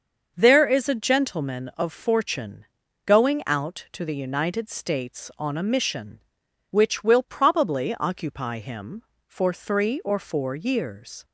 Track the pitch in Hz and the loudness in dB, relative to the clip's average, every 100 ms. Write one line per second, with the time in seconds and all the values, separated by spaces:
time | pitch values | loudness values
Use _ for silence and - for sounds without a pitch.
0 | _ _ _ - 233 277 247 262 247 240 | _ _ _ 4 6 8 6 2 2 -2
1 | - 269 269 175 139 127 127 - 165 - | 2 2 2 -2 -4 -6 -8 -4 -6 -2
2 | - 226 214 - 107 101 - _ _ _ | 0 0 0 -6 -8 -12 -20 _ _ _
3 | - 208 254 294 - 143 139 - - - | 4 6 6 0 -2 -2 -2 -10 -18 -8
4 | 160 143 131 139 165 220 220 - - 143 | -4 -4 -2 -2 -2 -4 -8 -10 -4 -2
5 | 123 - - - 147 147 196 254 - 135 | -4 -12 -20 -6 -4 -2 -2 -2 -2 -6
6 | 107 110 _ _ _ _ _ 196 220 - | -12 -18 _ _ _ _ _ 2 2 0
7 | 214 240 - - 277 339 220 135 139 233 | 4 4 2 2 2 4 0 0 -2 -2
8 | 160 185 151 - 123 117 107 113 101 214 | -4 -2 -8 -6 -6 -6 -8 -10 -10 -12
9 | _ _ _ - 185 175 - 202 208 285 | _ _ _ -2 -2 -2 -4 -2 0 -4
10 | 294 202 - 151 131 143 214 254 131 101 | -4 -6 -4 -4 -4 -4 -2 -2 -4 -10
11 | 113 - - | -18 -20 -20